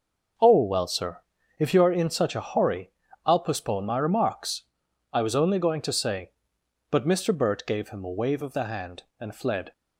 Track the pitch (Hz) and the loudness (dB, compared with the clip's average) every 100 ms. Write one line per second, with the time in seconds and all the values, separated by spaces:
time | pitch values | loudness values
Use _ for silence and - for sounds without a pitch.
0 | _ _ _ _ 233 202 104 95 90 - | _ _ _ _ 6 6 4 0 -2 -4
1 | 87 87 _ _ _ _ 151 185 175 180 | -6 -10 _ _ _ _ 2 4 4 2
2 | 165 - 165 110 - - 170 92 92 _ | -2 -2 -2 -2 -4 0 0 -2 -8 _
3 | _ - - 175 170 143 - 98 104 123 | _ -6 0 2 0 -4 -2 -4 -2 -2
4 | 151 214 160 - - - _ _ _ _ | 0 2 0 -2 -8 -8 _ _ _ _
5 | _ 123 110 127 165 196 170 160 160 - | _ -2 0 2 2 2 0 0 -4 -2
6 | 120 95 90 _ _ _ _ _ _ 147 | -2 -4 -8 _ _ _ _ _ _ 0
7 | 135 185 - 165 117 101 - 107 104 101 | 2 0 0 0 0 0 -4 -4 -4 -10
8 | 92 92 123 147 143 139 110 110 90 90 | -8 -4 -2 -2 -4 -6 -6 -6 -10 -14
9 | _ _ 110 - 127 98 90 _ _ | _ _ -12 -6 -4 -2 -6 _ _